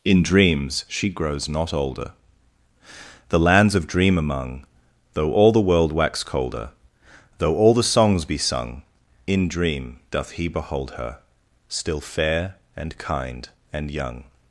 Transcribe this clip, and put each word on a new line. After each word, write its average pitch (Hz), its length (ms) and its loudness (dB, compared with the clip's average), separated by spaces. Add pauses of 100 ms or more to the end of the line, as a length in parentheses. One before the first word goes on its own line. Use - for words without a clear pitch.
In 95 200 6
dreams 80 640 2
she - 220 -4
grows 76 380 -6
not 78 260 -4
older 65 380 -4 (1160)
The 87 100 2
lands 95 360 4
of 87 100 0
Dream 92 320 2
among, 67 480 -6 (480)
Though 78 180 -2
all 104 200 6
the 110 100 4
world 85 300 4
wax 78 320 -2
colder, 62 460 -6 (680)
Though 80 180 0
all 110 200 6
the 120 80 2
songs 104 420 4
be 76 120 -4
sung, 62 440 -6 (460)
In 95 200 0
dream 73 520 -4 (100)
doth 73 220 -6
he 85 160 -6
behold 76 500 -6
her 58 200 -10 (520)
Still 78 320 -6
fair 82 540 -2 (200)
and 80 220 -10
kind 64 500 -8 (240)
and 76 200 -8
young. 65 320 -8 (260)